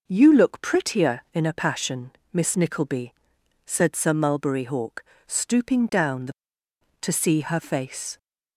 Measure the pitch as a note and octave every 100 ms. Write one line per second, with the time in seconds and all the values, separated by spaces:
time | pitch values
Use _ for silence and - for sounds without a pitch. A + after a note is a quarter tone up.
0 | _ F#3+ D4 C#4+ F#3 - - F4+ - A3
1 | D3+ A#2+ _ F3 D#3+ - E3 C3 - B2+
2 | B2 _ _ F3 D#3+ F#3 E3 - D3 C3
3 | B2 _ _ _ _ _ - - E3+ -
4 | E3 D#3 D3 C#3+ C#3+ C3+ A#2+ C3+ A2+ -
5 | _ _ _ - - B3 - B3+ A#3 G3+
6 | D3+ C3 B2+ - _ _ _ _ _ _
7 | - - F#3 D#3 C#3+ E3 - C#3+ C3 -
8 | - - _ _ _